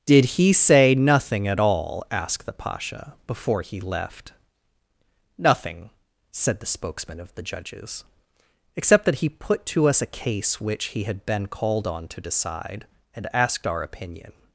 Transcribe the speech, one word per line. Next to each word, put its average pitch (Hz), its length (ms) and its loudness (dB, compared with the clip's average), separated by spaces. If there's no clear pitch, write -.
"Did 143 200 8
he 180 260 4
say 135 440 6
nothing 127 520 2
at 98 120 0
all," 87 500 2
asked - 360 -4
the - 80 -8
Pasha, - 640 -10
"before 113 340 0
he 95 200 -8
left?" 90 520 -8
"Nothing," 87 520 0
said - 300 -2
the - 60 -12
spokesman - 540 -8
of - 160 -16
the 90 60 -10
judges, 95 640 -12
"except - 300 4
that 139 100 2
he 156 120 -2
put - 380 -4
to 151 220 2
us 139 140 2
a 113 40 -4
case - 540 -6
which 107 260 -4
he 107 180 -6
had 98 200 -6
been 101 220 -2
called 107 400 -2
on 82 220 -6
to - 120 -12
decide 85 680 -8
and 107 180 -10
asked 123 340 0
our 82 160 -2
opinion." 85 500 -12